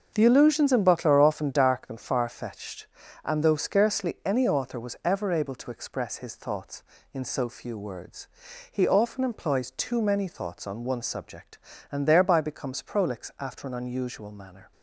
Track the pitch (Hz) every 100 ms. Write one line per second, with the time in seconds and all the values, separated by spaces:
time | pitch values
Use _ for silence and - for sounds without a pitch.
0 | _ - 226 254 302 302 285 247 185 170
1 | 160 143 147 - 147 139 131 127 - 113
2 | - 127 120 - 107 - - - - _
3 | - - - 151 156 151 - 196 208 -
4 | 180 - 180 226 247 147 127 117 117 -
5 | 165 196 202 170 147 127 - 117 - 135
6 | 120 - 120 - - 101 - - _ -
7 | _ 135 123 - 123 - 123 110 101 92
8 | 87 - - _ - - - - 185 185
9 | 233 - 254 - 160 135 120 - - 240
10 | 208 202 190 - 87 - - 107 120 123
11 | - 98 - 85 - - - - - 143
12 | 143 160 180 170 151 - 135 127 - 208
13 | 170 117 - - 135 - 135 123 123 123
14 | 127 - 104 104 95 92 95 _